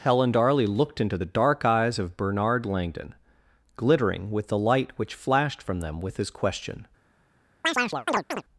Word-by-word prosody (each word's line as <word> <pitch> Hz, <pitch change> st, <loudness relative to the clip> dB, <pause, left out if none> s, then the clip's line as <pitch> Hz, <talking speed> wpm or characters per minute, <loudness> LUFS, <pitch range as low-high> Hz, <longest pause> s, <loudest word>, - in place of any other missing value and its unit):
Helen 125 Hz, -1 st, +4 dB
Darley 120 Hz, +2 st, +4 dB
looked 145 Hz, +9 st, 0 dB
into 110 Hz, -3 st, -1 dB
the -, -, -4 dB
dark 145 Hz, -2 st, +2 dB
eyes 115 Hz, 0 st, +3 dB
of 90 Hz, -3 st, -5 dB
Bernard 105 Hz, +5 st, 0 dB
Langdon 90 Hz, -5 st, -5 dB, 0.6 s
glittering 100 Hz, +4 st, +2 dB
with 105 Hz, 0 st, -3 dB
the 105 Hz, -, -1 dB
light 125 Hz, +5 st, +2 dB
which 110 Hz, -2 st, -6 dB
flashed 135 Hz, +1 st, +1 dB
from 90 Hz, -3 st, -5 dB
them 80 Hz, -1 st, -8 dB
with 95 Hz, +2 st, -7 dB
his 100 Hz, -, -4 dB
question. -, -, -5 dB
110 Hz, 145 wpm, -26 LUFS, 100-125 Hz, 0.6 s, Helen